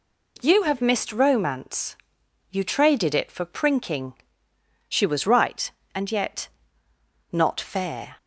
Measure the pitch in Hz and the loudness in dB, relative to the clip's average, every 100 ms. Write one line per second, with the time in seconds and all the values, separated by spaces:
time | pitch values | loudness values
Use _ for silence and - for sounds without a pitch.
0 | _ _ _ - 254 403 339 269 240 247 | _ _ _ -4 2 4 2 0 0 0
1 | - 214 277 247 160 131 - - - - | -2 0 2 2 0 -4 -8 -10 -10 -14
2 | _ _ _ _ _ 190 185 - 302 269 | _ _ _ _ _ -4 -2 2 4 4
3 | 160 143 - - 175 - 294 269 - 143 | 2 0 -4 -8 -10 -2 0 0 -2 -6
4 | 131 - _ _ _ _ _ _ _ - | -6 -12 _ _ _ _ _ _ _ -2
5 | 190 147 196 233 120 - - _ _ 190 | 0 0 4 4 4 -2 -10 _ _ -8
6 | 196 214 190 - - _ _ _ _ _ | -4 -4 -4 -8 -14 _ _ _ _ _
7 | _ _ _ 170 160 - - 190 180 123 | _ _ _ 0 0 0 -6 -6 -4 -8
8 | 135 - | -10 -16